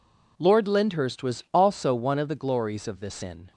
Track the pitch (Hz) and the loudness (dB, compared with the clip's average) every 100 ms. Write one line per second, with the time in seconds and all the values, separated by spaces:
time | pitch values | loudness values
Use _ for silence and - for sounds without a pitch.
0 | _ _ _ _ 170 220 202 202 214 170 | _ _ _ _ 4 4 4 2 2 0
1 | 127 - 131 120 - 170 196 - 147 123 | -4 -2 -6 -6 0 4 4 2 -2 0
2 | 123 143 147 139 135 123 110 107 - 92 | 0 -2 -2 -4 -2 -2 -2 -6 -8 -10
3 | 101 - 92 82 92 | -12 -10 -12 -12 -18